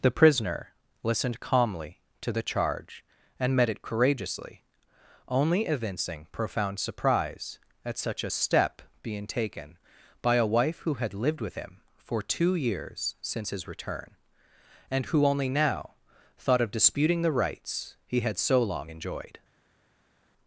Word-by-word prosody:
The 130 - +5
prisoner 145 -4 +5 0.3
listened 115 +1 0
calmly 100 -12 0 0.2
to - - -2
the - - -1
charge, - - -3 0.3
and 130 +1 +2
met 125 -2 +5
it 110 - -5
courageously, 125 +4 0 0.6
only 160 - +2
evincing 95 - -3
profound 105 -3 -3
surprise - - -1 0.3
at - - -4
such - - -2
a - - -3
step - - +2 0.2
being 105 -2 -6
taken 90 - -5 0.4
by 120 0 +4
a 120 -2 +4
wife 120 +9 +2
who 155 -4 -1
had 115 -5 -3
lived 130 +7 -1
with 105 - -6
him - - -10 0.2
for - - -4
two 175 +2 +1
years 120 - -2
since 110 -2 -2
his 95 -3 -5
return, - - -8 0.7
and 135 0 0
who 150 -3 +4
only 140 -1 +2
now 145 +2 0 0.4
thought 125 -1 +3
of 115 -4 +1
disputing 150 +10 +6
the 165 -2 +3
rights 125 - -2
he 125 0 0
had 110 -4 -2
so 130 +5 +4
long 100 -8 -3
enjoyed. 80 0 -8
120 Hz, 145 wpm, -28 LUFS, 105-140 Hz, 0.7 s, disputing